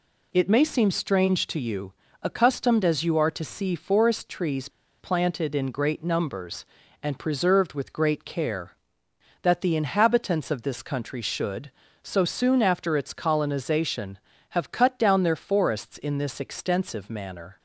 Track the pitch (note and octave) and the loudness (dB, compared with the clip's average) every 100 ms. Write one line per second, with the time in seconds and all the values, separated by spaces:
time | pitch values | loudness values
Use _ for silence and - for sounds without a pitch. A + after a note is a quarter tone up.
0 | _ _ _ F3+ F3 A3 D4+ - G#3 - | _ _ _ 0 4 4 4 2 2 0
1 | - G3 F#3+ F#3 - D#3+ A#2+ G2 F#2+ _ | 0 2 2 2 -2 -4 -4 -4 -6 _
2 | _ _ F3+ - B3 - B3 A3+ F#3 D#3 | _ _ -8 2 2 4 2 4 2 2
3 | E3 D#3 D#3 - D#3 - F#3+ F3 - G3+ | 0 2 0 -2 -10 -6 -4 -4 0 2
4 | A3+ A3 - - E3 C3+ C3 _ _ _ | 2 0 -8 -6 -2 -2 -6 _ _ _
5 | - F3 F3 - D#3 C#3+ C3+ A#2+ D3 D#3 | -4 0 0 0 -2 -2 -2 0 -2 -2
6 | E3+ E3+ D#3+ G2+ F2 - - _ _ _ | -2 -2 -2 -6 -10 -14 -16 _ _ _
7 | D3+ C#3 D#3+ C#3+ F3 G3 F3+ C#3+ C3 - | -6 -4 -4 0 2 4 2 -4 -8 0
8 | D#3 D3+ - - C#3 G2 F2 _ _ _ | 0 0 -4 -4 -2 -4 -8 _ _ _
9 | _ _ _ _ F3+ F3 F3+ D#3+ C#3+ G3+ | _ _ _ _ 0 2 2 0 0 4
10 | A3 A#3 - D#3+ - C3 C#3 B2 - C3 | 4 4 0 -2 -2 -4 -2 -6 -4 -6
11 | A2+ B2+ A2 - A2 G2 - _ _ _ | -4 -8 -6 -2 -2 -4 -10 _ _ _
12 | - G3+ F3 - B3 C4 G#3 F3 E3+ D3+ | -2 0 0 2 2 4 2 0 0 -2
13 | - - E3 D#3 D3 C#3+ B2+ D#3 E3 - | -2 -4 0 2 0 -2 0 0 0 -4
14 | G2 G2 _ _ _ F3+ - - B3+ _ | -8 -10 _ _ _ -6 -4 2 2 _
15 | G#3+ F#3+ F3 D#3+ - G3+ D#3+ A2 - - | 2 4 2 0 0 0 2 0 -6 -8
16 | D3 C#3+ C#3+ - C3 - - F3+ F#3 G#2+ | -4 -4 -4 -6 -10 -6 -2 -2 -2 -8
17 | F#2+ A2 G2 F2 E2+ - | -8 -8 -8 -10 -14 -16